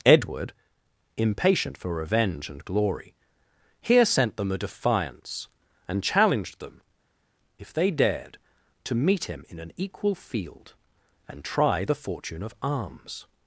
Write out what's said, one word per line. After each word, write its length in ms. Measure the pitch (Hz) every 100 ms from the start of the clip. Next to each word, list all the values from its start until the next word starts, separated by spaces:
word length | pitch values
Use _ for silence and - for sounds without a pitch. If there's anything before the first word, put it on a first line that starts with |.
Edward, 480 | 123 151 - 67 - - _ _ _ _ _
impatient 640 | - 113 101 185 190 - -
for 180 | 90
revenge 540 | 82 80 110 107 78 69
and 160 | 71
glory, 480 | - 98 104 87 - _ _ _ _ _ _ _
here 260 | - 247
sent 300 | 226 - 117
them 160 | - 98
a 60 | 95
defiance, 880 | 98 - - 107 78 62 - - - _ _ _ -
and 160 | 98
challenged 560 | - 190 208 123 92 -
them, 220 | 71 - _ _ _ _ _ _ _ _
if 160 | 104
they 180 | - 190
dared, 460 | 147 117 76 - - _ _ _ _
to 100 | -
meet 300 | 117 156 196
him 200 | - 76 76
in 100 | 85
an 140 | 85 -
equal 380 | 95 - 208
field, 600 | 196 - 113 80 - - _ _ _ _ _ -
and 140 | 71
try 420 | - - 147 87
the 100 | 95
fortune 480 | 147 - 85 - 82
of 120 | 104 -
arms. 680 | 135 143 92 82 - - - _